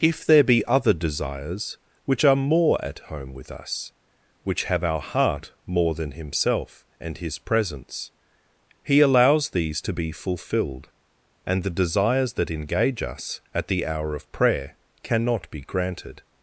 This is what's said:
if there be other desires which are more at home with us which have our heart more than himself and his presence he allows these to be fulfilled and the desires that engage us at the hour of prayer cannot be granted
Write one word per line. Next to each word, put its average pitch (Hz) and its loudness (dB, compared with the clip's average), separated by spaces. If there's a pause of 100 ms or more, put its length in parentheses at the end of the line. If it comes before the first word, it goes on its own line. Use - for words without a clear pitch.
if 160 0
there 151 8
be 120 4
other 123 2
desires 78 -4 (280)
which 135 0
are 139 8
more 143 2
at 71 -6 (100)
home 69 -8
with 65 -12
us - -10 (500)
which - -2
have 87 0
our 80 0
heart 90 -2 (140)
more 87 2
than 76 -4
himself 80 -4 (120)
and 80 -8
his 82 -4
presence 87 -4 (720)
he 139 4
allows 139 4
these 82 0
to 95 -2
be 82 -4
fulfilled 85 -4 (560)
and 92 0
the 95 0
desires 101 2
that 85 0
engage 85 -2
us - -8 (120)
at 87 -2
the 90 0
hour 78 -2
of - -12
prayer 80 0 (260)
cannot 117 0
be 76 -8
granted 90 -4 (200)